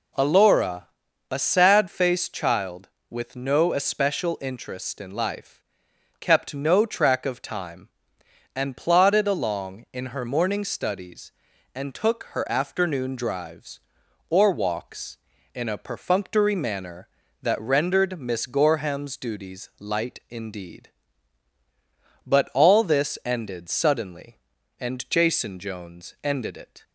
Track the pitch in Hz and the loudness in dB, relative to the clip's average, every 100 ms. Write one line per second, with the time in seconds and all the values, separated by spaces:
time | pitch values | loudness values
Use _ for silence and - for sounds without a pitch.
0 | _ - 139 180 214 147 98 90 - _ | _ -2 4 6 6 6 2 -4 -12 _
1 | _ _ _ 135 - 185 185 208 190 - | _ _ _ -6 0 4 6 6 2 0
2 | 180 175 - - 143 113 95 90 - _ | 0 0 -4 -2 0 0 -2 -10 -18 _
3 | _ 117 120 123 131 147 170 139 - - | _ -8 -8 -6 0 2 2 0 -4 0
4 | 139 - 175 170 135 131 - 92 - - | -2 0 -4 -2 -6 -6 -10 -10 -10 -10
5 | 95 101 110 82 - _ _ _ _ _ | -10 -4 -4 -4 -14 _ _ _ _ _
6 | _ _ - 160 - 143 147 190 220 - | _ _ 2 2 2 -4 2 2 2 2
7 | 147 131 139 120 - 107 87 87 101 _ | 2 2 -2 -6 -8 -8 -8 -12 -20 _
8 | _ _ _ _ _ 135 139 127 - 175 | _ _ _ _ _ -4 -4 -4 4 6
9 | 190 208 202 185 117 101 95 98 123 127 | 6 4 2 0 -2 -2 -4 -10 -12 -8
10 | 127 131 120 139 185 202 202 - 117 95 | -6 -6 -2 0 0 0 -4 -4 -4 -4
11 | 90 87 - _ _ _ _ 131 139 - | -10 -14 -20 _ _ _ _ -8 -8 0
12 | 220 226 - 127 - 120 143 - 175 139 | 0 0 -6 -4 0 -2 -2 -2 0 0
13 | 131 131 117 92 85 85 - - _ _ | -2 -4 -4 -4 -8 -14 -18 -20 _ _
14 | _ _ _ 175 208 139 95 82 - - | _ _ _ 4 4 4 0 -2 -8 -14
15 | - - _ _ _ 123 117 104 - 117 | -14 -16 _ _ _ -6 -4 -4 -6 -10
16 | - 185 196 214 208 202 123 98 92 87 | 0 0 2 0 2 0 -2 -4 -6 -12
17 | - _ _ _ 123 113 113 135 175 190 | -16 _ _ _ -2 -2 2 2 4 2
18 | 190 175 123 117 127 135 151 156 147 143 | 0 -2 -4 -4 -2 2 4 2 -2 -4
19 | 143 - 123 104 95 95 - _ 104 107 | -6 -6 -6 -6 -8 -12 -16 _ -4 -2
20 | 123 - _ 120 110 104 90 92 _ _ | -4 -10 _ -10 -10 -10 -12 -14 _ _
21 | _ _ _ _ _ _ _ _ _ _ | _ _ _ _ _ _ _ _ _ _
22 | _ _ - 139 - 135 165 208 190 147 | _ _ 2 2 2 4 6 6 4 2
23 | 147 - 123 120 107 90 87 - 156 135 | 2 -4 -4 -4 -4 -8 -6 0 0 0
24 | 98 87 - _ _ _ _ _ 123 127 | -4 -10 -18 _ _ _ _ _ -6 -6
25 | - 165 170 - 110 92 98 92 87 87 | -2 0 2 0 -6 -8 -8 -8 -12 -16
26 | - _ 147 143 107 80 - - _ | -18 _ -4 -2 -4 -8 -18 -20 _